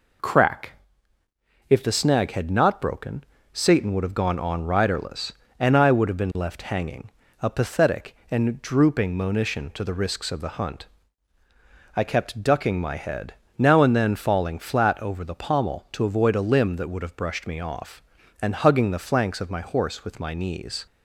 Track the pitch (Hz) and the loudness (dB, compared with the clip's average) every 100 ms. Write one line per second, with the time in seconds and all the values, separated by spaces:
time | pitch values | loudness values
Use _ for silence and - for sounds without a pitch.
0 | _ _ - 147 - - - - _ _ | _ _ 2 4 4 0 -18 -20 _ _
1 | _ _ _ _ _ _ _ 131 117 - | _ _ _ _ _ _ _ 2 2 0
2 | 147 135 95 - 85 98 175 - 73 - | 2 2 0 -4 -2 2 2 2 -6 -6
3 | - 143 _ _ _ - - 165 104 95 | -10 -12 _ _ _ -2 4 4 2 -2
4 | 92 101 90 87 85 85 82 92 107 87 | -2 -2 0 -2 -2 -4 0 2 2 0
5 | - - - - _ _ 127 139 143 120 | -6 -10 -12 -14 _ _ 4 6 6 4
6 | 104 92 98 90 87 - - 95 80 67 | 2 0 -2 -2 -4 -6 -6 -4 -4 -10
7 | - _ _ _ 113 - 120 - 151 - | -18 _ _ _ -4 -2 -2 2 2 2
8 | - _ _ 120 117 120 - 127 151 139 | -10 _ _ 0 0 -2 -2 4 4 4
9 | 92 90 95 104 110 - - - 92 87 | -2 0 0 0 -2 -4 -8 -6 -6 -2
10 | 95 - - 82 78 - 90 - - _ | -4 -4 -8 -6 -8 -6 -6 -6 -18 _
11 | _ _ _ _ _ _ _ - _ - | _ _ _ _ _ _ _ -20 _ -4
12 | 110 120 - 113 104 143 120 92 80 76 | 0 0 -2 -6 0 2 2 -2 -2 -6
13 | - 69 - - _ - 135 156 139 117 | -8 -8 -10 -18 _ 2 6 6 6 4
14 | 110 104 - 98 85 82 - 123 110 - | 2 0 0 0 0 -6 -4 2 2 0
15 | 104 92 87 85 - 151 101 67 _ - | -6 -6 -8 -10 -2 -2 0 -6 _ -2
16 | 110 107 113 104 101 135 104 85 82 90 | -2 4 2 2 2 2 2 -2 -6 -6
17 | 85 - 85 - - 80 85 71 - - | -8 -6 -6 -4 -8 -8 -6 -8 -12 -18
18 | _ _ _ _ 104 101 156 139 110 90 | _ _ _ _ -4 4 4 4 0 -2
19 | - 131 104 - 90 87 87 135 82 - | 0 0 0 -4 -8 -8 -4 -2 -2 -6
20 | - - 80 82 92 85 - - - _ | -14 -10 -8 -6 -6 -6 -10 -12 -14 _